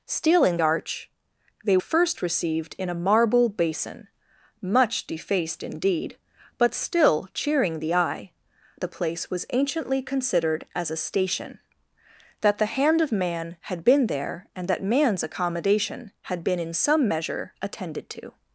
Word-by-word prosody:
Stealing 315 Hz, -, +3 dB
arch, 160 Hz, +1 st, 0 dB, 0.6 s
they 190 Hz, -2 st, +5 dB
first 335 Hz, -, +1 dB
received 165 Hz, -2 st, -1 dB
in 185 Hz, -1 st, -3 dB
a 175 Hz, -1 st, -4 dB
marble 230 Hz, +5 st, +4 dB
basin, 170 Hz, -6 st, -3 dB, 0.5 s
much 235 Hz, +4 st, +2 dB
defaced 165 Hz, 0 st, -3 dB
indeed, 375 Hz, -4 st, -2 dB, 0.4 s
but 240 Hz, -1 st, +3 dB
still 195 Hz, -, +3 dB
cheering 260 Hz, -, 0 dB
the 160 Hz, +2 st, -2 dB
eye, 180 Hz, +1 st, 0 dB, 0.5 s
the 180 Hz, -, -2 dB
place 170 Hz, -1 st, -4 dB
was 180 Hz, -1 st, -3 dB
anciently 270 Hz, 0 st, 0 dB
considered 190 Hz, -, 0 dB
as 175 Hz, -3 st, -2 dB
a 160 Hz, -, -4 dB
station, 185 Hz, +3 st, -2 dB, 0.8 s
that 210 Hz, -1 st, +3 dB
the 215 Hz, -, +3 dB
hand 295 Hz, +8 st, +3 dB
of 315 Hz, -, +1 dB
man 170 Hz, -4 st, -2 dB
had 175 Hz, -3 st, -7 dB
been 260 Hz, -1 st, +6 dB
there 145 Hz, +4 st, -5 dB
and 180 Hz, -1 st, -6 dB
that 190 Hz, 0 st, -1 dB
man's 230 Hz, -1 st, +2 dB
accommodation 200 Hz, +5 st, -1 dB
had 180 Hz, -2 st, -5 dB
been 180 Hz, -1 st, +1 dB
in 165 Hz, -1 st, -5 dB
some 290 Hz, -, +3 dB
measure 160 Hz, -4 st, -3 dB
attended -, -, -7 dB
to. -, -, -11 dB
190 Hz, 140 wpm, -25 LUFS, 170-250 Hz, 0.8 s, been